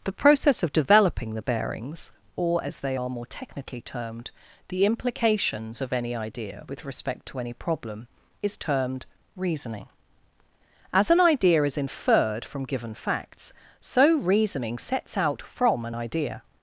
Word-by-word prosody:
The 195 Hz, -, -3 dB
process 285 Hz, +1 st, +6 dB
of 165 Hz, -, 0 dB
developing 160 Hz, -, +4 dB
the 110 Hz, -, -6 dB
bearings 125 Hz, +5 st, -3 dB, 0.2 s
or, 170 Hz, -1 st, 0 dB
as -, -, -6 dB
they 135 Hz, -1 st, -2 dB
are 125 Hz, -1 st, -3 dB
more 120 Hz, -1 st, -7 dB
technically 130 Hz, -1 st, -9 dB
termed, 115 Hz, -1 st, -7 dB, 0.4 s
the 185 Hz, +1 st, +1 dB
implications 215 Hz, -, +1 dB
of 130 Hz, -2 st, -5 dB
any 120 Hz, -1 st, -2 dB
idea 110 Hz, -2 st, -7 dB
with 140 Hz, +3 st, -9 dB
respect 135 Hz, -1 st, -3 dB
to 130 Hz, -, -7 dB
any 120 Hz, -1 st, -6 dB
problem, 120 Hz, -7 st, -5 dB, 0.3 s
is 205 Hz, 0 st, -1 dB
termed 130 Hz, -3 st, -2 dB, 0.3 s
reasoning. 145 Hz, -, -4 dB, 1.1 s
As 190 Hz, -, +4 dB
an 340 Hz, +2 st, +7 dB
idea 195 Hz, -, +5 dB
is 145 Hz, 0 st, 0 dB
inferred 115 Hz, -5 st, +1 dB
from 135 Hz, -2 st, -7 dB
given 120 Hz, -5 st, -5 dB
facts, 110 Hz, -, -3 dB, 0.3 s
so 295 Hz, +5 st, +5 dB
reasoning 185 Hz, -, +1 dB
sets 260 Hz, -, -2 dB
out 155 Hz, -7 st, 0 dB
from 225 Hz, -, 0 dB
an 115 Hz, 0 st, -6 dB
idea. 120 Hz, +7 st, -4 dB
135 Hz, 150 wpm, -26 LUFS, 120-190 Hz, 1.1 s, an